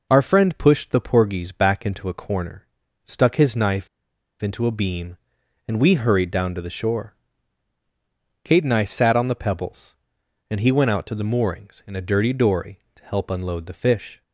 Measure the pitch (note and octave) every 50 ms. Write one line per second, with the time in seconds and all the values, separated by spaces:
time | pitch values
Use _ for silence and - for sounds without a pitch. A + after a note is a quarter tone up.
0 | _ _ C3 C#3 C#3 - - G3 G3 F#3 D#3+ - - D3 D3 - - _ - B2
1 | - - - A#2+ A2 G2+ G2 F2+ F2 F2 - _ G2 F#2+ G2 - - G#2 F#2 -
2 | - F#2 F2 - - - G#2 F#2 F2 E2+ - - _ _ _ _ _ _ _ _
3 | _ - - - C3 A#2 - - D3+ C3 - A#2 G#2+ G2+ G2 F#2+ - _ _ _
4 | _ _ _ _ _ _ _ _ G#2 G2+ G2+ - A#2 A#2+ A2+ G#2 G2+ F#2 F2+ F2
5 | E2+ F2 F2+ _ _ _ _ _ _ _ _ _ _ - A2+ G#2+ B2+ F3+ G3 C3
6 | A2+ A#2+ G#2 F#2+ F#2 F2 F2+ F#2 F#2 F2+ F2+ F2 E2+ F2 - - - A2 A#2 A2
7 | G2+ G#2+ _ _ _ _ _ _ _ _ _ _ _ _ _ _ _ _ _ _
8 | _ _ _ _ _ _ _ _ _ - D#3 F3+ D#3+ C3+ A#2+ A2 G#2+ - - -
9 | A#2+ A2+ A2+ A#2+ B2 B2+ B2 _ - A2 F#2+ F2 F2+ - - - - - _ _
10 | _ _ _ _ _ _ _ _ _ _ A2 G#2 G#2+ B2+ C3 C#3+ C#3 A#2+ G#2 F2+
11 | - - A2+ G#2 G#2 G#2+ A#2+ B2 A#2 F#2+ E2+ - F#2+ - - - _ - G2 F#2+
12 | F2+ F#2 G2+ G2+ A2 A#2+ C3 C3 B2 G#2 F#2+ F2 - - F#2+ _ _ _ _ -
13 | _ - - G2+ - - F#2+ F2+ F#2 F2+ F2 E2+ D#2+ - F2+ _ - B2 A#2 G2+
14 | - - - _ _ _